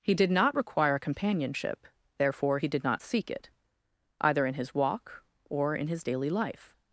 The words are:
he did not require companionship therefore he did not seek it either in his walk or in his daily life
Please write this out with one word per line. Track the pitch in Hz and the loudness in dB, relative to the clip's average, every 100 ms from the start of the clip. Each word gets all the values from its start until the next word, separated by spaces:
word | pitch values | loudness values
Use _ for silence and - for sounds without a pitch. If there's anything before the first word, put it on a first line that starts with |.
he | - | 2
did | 185 185 | 2 4
not | 180 240 | 4 4
require | 285 - - 151 139 | 2 -2 2 2 2
companionship | - 143 202 190 131 - - - - _ _ - | -2 -2 0 0 -2 -4 -4 -6 -12 _ _ 0
therefore | 139 - 143 139 | 0 2 0 2
he | 143 | 0
did | 143 | 0
not | 135 113 | 0 -2
seek | - 233 - | -2 -4 -2
it | - - _ _ _ _ _ _ _ | -10 -10 _ _ _ _ _ _ _
either | 151 143 | 2 2
in | 131 | 0
his | 135 127 | -2 -4
walk | 143 139 214 - - _ _ _ | 0 0 -2 -8 -20 _ _ _
or | 143 143 | -2 -2
in | 151 151 | -2 -4
his | 165 | -4
daily | - 127 139 | -4 -2 -2
life | 190 185 - - _ _ | -2 -4 -8 -18 _ _